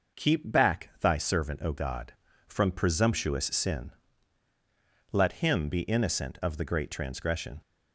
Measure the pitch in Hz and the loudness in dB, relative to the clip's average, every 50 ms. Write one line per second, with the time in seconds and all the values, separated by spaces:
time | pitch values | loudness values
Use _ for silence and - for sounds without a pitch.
0 | _ _ _ - - 147 160 160 - 110 113 135 127 104 80 - - - _ _ | _ _ _ -2 2 2 2 2 0 0 4 4 4 4 2 0 -6 -20 _ _
1 | - 92 80 73 - - - 85 76 73 71 - - 85 73 - 78 67 62 60 | 2 2 4 2 0 0 0 0 0 -2 -6 -4 -2 -4 -2 -2 -4 -4 -4 -6
2 | 60 - - _ _ _ _ _ _ _ - - 104 95 90 - - 90 82 82 | -10 -12 -20 _ _ _ _ _ _ _ 0 2 2 2 2 2 0 2 4 4
3 | 110 117 110 - - 80 69 67 - - - - - 98 80 64 64 - - _ | 2 2 2 0 -2 -2 -2 -2 -4 -4 -4 -4 -2 -2 -2 -2 -6 -10 -14 _
4 | _ _ _ _ _ _ _ _ _ _ _ _ _ _ _ _ _ _ _ _ | _ _ _ _ _ _ _ _ _ _ _ _ _ _ _ _ _ _ _ _
5 | _ _ - 98 95 90 - - - 165 143 90 76 73 82 87 - - 110 120 | _ _ 2 2 2 2 2 -2 0 0 2 2 0 0 -2 -2 -2 0 0 0
6 | 113 87 - - 71 65 - - - 85 76 76 85 - 87 80 71 - - - | 0 0 -2 -4 -6 -8 -8 -4 -4 -4 -4 -4 -4 -2 -2 -2 -2 -4 -6 -8
7 | 71 65 65 - - 85 82 - - - 67 80 _ _ _ _ _ _ | -6 -6 -8 -6 -4 -4 -4 -4 -6 -12 -12 -14 _ _ _ _ _ _